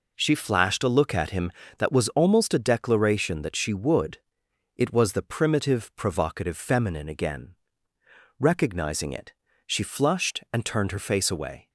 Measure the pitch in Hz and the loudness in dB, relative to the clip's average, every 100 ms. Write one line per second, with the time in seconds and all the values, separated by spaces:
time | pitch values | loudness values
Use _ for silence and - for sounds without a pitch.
0 | _ - - 151 - 95 95 - 131 123 | _ -6 0 0 2 2 2 2 2 4
1 | 147 90 78 95 87 - - - 107 131 | 4 0 -2 -2 -4 -8 -20 -4 2 2
2 | 110 - 175 220 220 160 113 117 - 110 | 2 2 4 4 2 0 0 0 2 2
3 | 107 104 - 80 76 - - 98 123 156 | 4 2 -2 -4 -4 -4 -4 -2 2 0
4 | 78 - _ _ _ _ _ - 123 117 | 0 -10 _ _ _ _ _ -4 0 2
5 | 110 98 - - 156 151 139 127 - - | 2 0 -6 0 2 2 2 -2 -2 -4
6 | 107 92 80 - 87 80 - 123 107 78 | -2 0 -2 -2 -6 -6 -2 0 0 -4
7 | 76 76 82 69 67 - _ _ _ _ | -8 -4 -4 -4 -12 -20 _ _ _ _
8 | _ - _ _ 139 175 131 87 76 78 | _ -20 _ _ 2 2 0 0 -4 -4
9 | 73 60 - _ _ _ - - 101 - | -6 -8 -14 _ _ _ -8 -4 -4 0
10 | 143 180 - - - 117 - 113 98 98 | 0 2 -4 -6 -6 -4 -2 -2 -2 -4
11 | - 101 - 82 67 69 _ | -2 0 0 -4 -6 -10 _